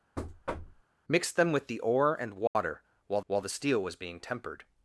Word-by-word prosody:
Mixed 170 Hz, +4 st, +3 dB
them 170 Hz, -2 st, +6 dB
with 140 Hz, -, +1 dB
the 115 Hz, -2 st, -5 dB
ore 140 Hz, +6 st, +4 dB
and 120 Hz, -8 st, -6 dB
water. -, -, 0 dB, 0.3 s
While 105 Hz, -, +1 dB
while 100 Hz, -, +1 dB
the 100 Hz, -, -8 dB
steel 140 Hz, +7 st, +2 dB
was 95 Hz, -, -5 dB
being 85 Hz, -2 st, -10 dB
tempered. -, -, -8 dB
120 Hz, 175 wpm, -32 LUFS, 100-145 Hz, 0.3 s, them